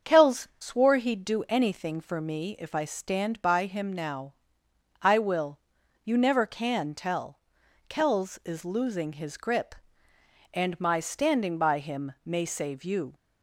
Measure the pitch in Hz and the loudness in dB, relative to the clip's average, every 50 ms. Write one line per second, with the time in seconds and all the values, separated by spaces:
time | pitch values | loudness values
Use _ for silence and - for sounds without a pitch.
0 | _ - 294 320 311 277 247 - - _ _ _ - - - 240 254 277 277 262 | _ 8 10 10 10 8 6 -2 -10 _ _ _ -18 -6 0 4 6 6 6 4
1 | 226 240 233 196 185 208 220 214 - - 220 254 247 214 180 - - 160 156 160 | 2 -2 -4 -4 -2 -4 -2 -2 -2 0 2 2 2 2 0 -4 -6 -6 -6 -6
2 | - - 180 160 156 160 156 156 160 196 208 - 165 156 - 156 151 147 - - | -6 -6 -6 -6 -4 -4 -4 -4 -6 -6 -8 -10 -10 -6 -4 -4 -4 -4 -10 -12
3 | - - 190 190 202 220 226 - - 175 175 175 190 196 185 208 196 196 190 175 | -6 -4 -4 -2 -2 -4 -4 -2 0 2 2 2 0 -4 -6 -6 -6 -6 -6 -6
4 | 160 151 143 135 135 139 _ _ _ _ _ _ _ _ _ _ _ _ _ _ | -6 -6 -6 -8 -10 -14 _ _ _ _ _ _ _ _ _ _ _ _ _ _
5 | - 190 208 220 220 202 180 165 151 143 143 _ _ _ _ _ _ _ _ _ | 4 4 4 6 4 2 0 0 -2 -4 -8 _ _ _ _ _ _ _ _ _
6 | _ 214 226 240 247 262 277 254 220 - - - 226 240 247 208 151 147 151 - | _ 0 2 4 4 4 4 4 2 0 -2 -6 -4 -2 -2 -2 -2 -4 -8 -6
7 | - 185 180 156 117 - - _ _ _ _ _ _ _ _ _ _ _ - - | -4 -4 -2 -2 -4 -8 -16 _ _ _ _ _ _ _ _ _ _ _ -2 2
8 | 311 294 233 196 190 190 - - _ 175 165 160 - 175 190 233 254 254 208 180 | 2 4 4 2 0 -4 -10 -12 _ -10 -10 -8 -6 -4 -2 -2 -2 -2 -2 -4
9 | 160 151 143 147 160 147 - - - 226 240 233 - - - - _ _ _ _ | -4 -4 -6 -8 -10 -10 -10 -8 -4 -2 -2 -2 -2 -4 -14 -20 _ _ _ _
10 | _ _ _ _ _ _ _ _ _ _ - 180 180 180 175 - 180 170 170 165 | _ _ _ _ _ _ _ _ _ _ -4 -2 -2 -2 -2 -2 0 0 0 0
11 | 160 - - - 277 311 302 247 208 180 170 165 160 156 147 147 143 160 143 139 | -2 -6 -4 -2 0 2 2 2 0 -2 -2 2 2 2 2 0 -2 -6 -6 -6
12 | 143 139 131 _ _ 165 170 170 170 165 - - 156 147 139 139 - 180 202 196 | -6 -8 -10 _ _ -4 -4 -4 -2 -4 -4 -6 -6 -6 -6 -8 -6 -4 -4 -4
13 | 151 127 - _ _ _ _ _ | -4 -6 -10 _ _ _ _ _